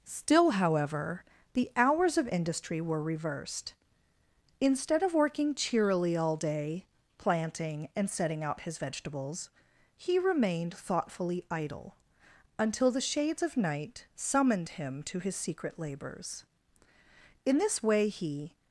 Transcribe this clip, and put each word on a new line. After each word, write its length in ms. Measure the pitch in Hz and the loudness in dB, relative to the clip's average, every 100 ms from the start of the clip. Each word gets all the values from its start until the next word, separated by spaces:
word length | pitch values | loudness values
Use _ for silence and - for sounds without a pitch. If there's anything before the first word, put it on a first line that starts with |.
Still, 480 | - - - 311 339 | -12 -10 6 6 8
however, 720 | 196 175 156 147 151 156 175 - _ _ | 4 2 2 0 -4 -6 -8 -12 _ _
the 180 | 254 247 - | -2 -2 2
hours 420 | 254 311 359 330 | 4 6 4 2
of 100 | 254 | 0
industry 520 | 180 165 160 - 165 | 0 0 -4 -4 -4
were 220 | 165 156 | -2 -2
reversed. 720 | 156 160 160 139 - - - _ _ _ _ _ _ _ _ _ | -2 -2 -4 -6 -8 -10 -12 _ _ _ _ _ _ _ _ _
Instead 420 | 269 269 - 311 | 2 2 2 2
of 120 | 370 | 4
working 400 | 330 294 294 294 | 4 2 2 -2
cheerily 600 | 277 - 233 208 180 175 170 | 0 0 2 4 4 2 2
all 200 | 160 156 | 0 0
day, 500 | 160 151 147 170 - _ _ - | 0 -2 -4 -6 -10 _ _ -4
planting 720 | 202 170 160 - 160 151 156 - | 0 0 -2 -4 -6 -6 -6 -2
and 140 | 196 | -2
setting 340 | - 165 156 | 0 -2 -2
out 180 | 156 - | -4 -4
his 160 | - 156 | -8 -6
vegetables, 720 | 151 - - 143 135 175 - _ _ _ _ _ | -8 -8 -8 -8 -8 -8 -12 _ _ _ _ _
he 220 | - 370 | 0 2
remained 580 | 370 330 208 165 170 - | 2 4 2 2 -4 -8
thoughtfully 680 | - 170 - - 175 180 - | -2 -2 -2 -4 -4 -4 -4
idle, 460 | 165 151 - - _ _ _ - - _ - | -4 -4 -8 -14 _ _ _ -20 -20 _ -2
until 320 | 220 214 254 | 0 4 2
the 100 | 254 | 2
shades 420 | - 294 294 320 | -2 0 -2 0
of 140 | 339 269 | -2 0
night 500 | 180 147 151 - - | 0 -2 -8 -14 -20
summoned 560 | - - 277 269 202 165 | -10 0 4 4 2 -2
him 320 | - 139 135 | -8 -8 -8
to 160 | - 185 | -6 -4
his 180 | 190 - | -4 -4
secret 420 | - - 156 - | -6 -6 -8 -8
labors. 640 | 156 139 131 - 175 - _ _ _ _ _ _ _ - - _ | -10 -8 -10 -12 -12 -14 _ _ _ _ _ _ _ -20 -20 _
In 140 | 262 277 | 2 2
this 240 | 415 - | 2 0
way 260 | 220 214 208 | 2 4 2
he 440 | - 165 143 151 _ _ | -2 -6 -6 -8 _ _